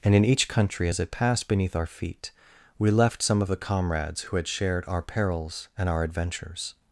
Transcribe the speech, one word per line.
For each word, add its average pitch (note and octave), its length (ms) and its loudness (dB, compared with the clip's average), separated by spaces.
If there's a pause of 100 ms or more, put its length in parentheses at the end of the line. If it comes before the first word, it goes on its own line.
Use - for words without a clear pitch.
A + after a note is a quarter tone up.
And G2+ 120 6
in G#2 100 8
each C3 220 4
country F#2+ 420 0
as E2+ 120 -2
it F2 120 -4
passed A#2+ 360 -2
beneath G2 280 0
our E2 100 0
feet, - 460 -10 (460)
we G#2+ 120 2
left A2+ 320 4
some G#2 200 2
of G2 80 -2
the F#2+ 80 0
comrades E2 640 -2
who - 140 -6
had E2+ 120 -2
shared F2+ 380 -2
our F2 160 -4
perils E2+ 760 -4
and F2+ 140 0
our E2 140 0
adventures. E2+ 720 -6 (160)